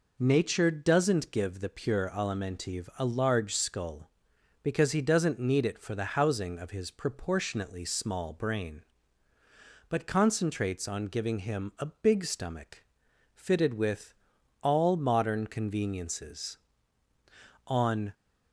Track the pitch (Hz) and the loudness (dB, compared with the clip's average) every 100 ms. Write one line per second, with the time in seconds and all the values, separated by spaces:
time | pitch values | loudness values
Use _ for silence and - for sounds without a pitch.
0 | _ _ 127 139 165 - 170 156 156 170 | _ _ 4 4 4 2 2 2 4 4
1 | 180 180 - 110 98 92 95 - - 104 | 6 2 2 -2 -2 -4 -8 -4 0 0
2 | 92 95 101 98 95 92 - 90 87 - | 0 -2 -2 -2 -4 -6 -6 -8 -8 -4
3 | 131 120 131 123 104 - - - 87 76 | -2 2 4 2 2 -4 -4 -4 -6 -8
4 | - _ _ _ _ _ 147 135 147 151 | -18 _ _ _ _ _ -2 2 2 2
5 | 135 165 165 120 123 139 113 - - 101 | 2 4 4 0 2 2 2 -4 -8 -6
6 | 98 - 151 120 90 87 87 95 87 - | -2 2 2 2 -4 -6 -8 -8 -10 -6
7 | 139 - - 185 - 110 95 90 85 - | -6 -6 -4 -2 -2 -6 -6 -8 -6 -4
8 | 110 92 80 82 110 107 85 78 _ _ | -4 -4 -6 -4 -4 -4 -6 -12 _ _
9 | _ _ _ _ _ - - - _ 165 | _ _ _ _ _ -20 -20 -20 _ -6
10 | - 180 220 214 170 - 98 90 - 101 | 0 4 4 4 -2 0 -2 -2 -6 -4
11 | 104 117 113 110 95 101 98 - 147 _ | -2 -2 -2 -4 -4 -6 -6 -8 -10 _
12 | 220 214 175 - 87 80 - - _ _ | 2 2 -2 -6 -8 -10 -14 -20 _ _
13 | _ _ _ _ - 180 156 110 107 101 | _ _ _ _ 0 2 2 2 0 0
14 | - _ _ _ _ _ 139 147 170 180 | -8 _ _ _ _ _ 2 4 4 2
15 | 135 113 110 107 107 - 107 104 101 92 | 4 4 4 0 -2 -4 -2 0 0 -2
16 | 85 - 76 73 - - _ _ _ _ | -6 -8 -10 -12 -12 -12 _ _ _ _
17 | _ _ _ - - _ - 131 120 110 | _ _ _ -20 -20 _ -2 2 2 0
18 | 104 - _ _ _ | -4 -8 _ _ _